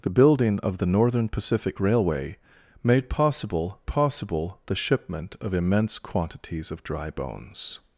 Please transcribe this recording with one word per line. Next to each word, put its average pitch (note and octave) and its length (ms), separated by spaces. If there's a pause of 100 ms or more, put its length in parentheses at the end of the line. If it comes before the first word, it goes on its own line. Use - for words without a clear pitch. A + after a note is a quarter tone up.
The - 60
building B2 520
of F#2+ 180
the F#2+ 80
Northern A2+ 420
Pacific - 500
Railway F2+ 600 (440)
made B2 280
possible G2+ 760
possible F#2+ 800
the G2 100
shipment F2 640
of G2+ 120
immense F#2+ 460
quantities - 720
of F2 140
dry D#2 260
bones. A#1+ 720 (160)